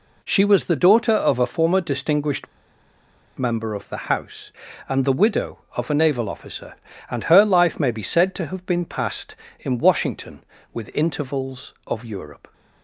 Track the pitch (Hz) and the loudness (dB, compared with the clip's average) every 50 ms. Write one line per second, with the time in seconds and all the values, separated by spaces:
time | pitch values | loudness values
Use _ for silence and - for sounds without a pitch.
0 | _ _ _ _ _ - - - 202 202 208 160 - - 165 127 170 180 208 233 | _ _ _ _ _ -2 2 2 4 6 4 2 4 0 0 4 6 6 6 6
1 | 226 - 220 196 151 151 131 120 123 - - - 165 165 180 190 180 - 139 - | 4 2 0 2 2 2 2 2 0 0 2 0 2 2 2 0 0 -2 -4 -2
2 | - - 147 147 143 151 135 - - _ _ _ _ _ _ _ _ _ _ _ | 0 0 0 0 0 -2 -4 -4 -8 _ _ _ _ _ _ _ _ _ _ _
3 | _ _ _ _ _ _ _ - 127 120 117 110 113 110 107 101 - _ 107 101 | _ _ _ _ _ _ _ -2 -2 0 0 -2 -2 -4 -4 -6 -6 _ -10 -10
4 | - - 139 104 - - - - - - _ - - - - - - - 135 135 | -2 -2 -2 -2 -2 -12 -18 -18 -18 -20 _ -20 -20 -20 -18 -20 -8 -2 0 0
5 | 131 135 131 139 190 233 196 120 90 80 76 _ _ _ - - 117 - 147 147 | 2 2 2 2 2 2 2 0 -4 -4 -10 _ _ _ -6 -6 -4 -2 0 2
6 | 160 160 139 123 113 101 80 - - 101 - - - 87 - _ _ - - - | 2 2 2 0 -4 -4 -6 -8 -10 -14 -12 -12 -14 -14 -18 _ _ -20 -20 -20
7 | - - 127 117 104 - 165 190 214 214 190 175 175 170 - - 151 127 113 113 | -10 -6 -6 -6 2 6 6 6 6 6 4 4 4 2 0 0 -2 -2 -2 -2
8 | 101 - - 170 185 190 - - 170 139 180 185 - - 175 175 175 - - - | -8 0 2 2 2 2 0 -8 -6 -6 -6 -10 -4 -2 -2 -2 -2 -4 -4 -4
9 | 123 - - - - - - _ - - - _ - 139 127 117 139 185 170 - | -4 -4 -4 -8 -14 -16 -18 _ -20 -20 -20 _ -2 -2 -2 4 4 4 4 4
10 | - 143 107 - - - 73 - _ _ _ - _ _ _ 117 107 - - 147 | -2 -4 -6 -6 -12 -14 -14 -16 _ _ _ -20 _ _ _ -8 -8 -4 -2 0
11 | 151 165 - - 143 127 143 135 135 131 131 127 - - _ _ _ - 123 107 | 0 0 0 -4 -6 -4 -4 -4 -4 -6 -10 -12 -14 -18 _ _ _ -6 -6 -4
12 | 117 113 107 95 80 73 73 - - - _ _ _ _ _ _ | -4 -8 -8 -8 -8 -10 -14 -16 -20 -20 _ _ _ _ _ _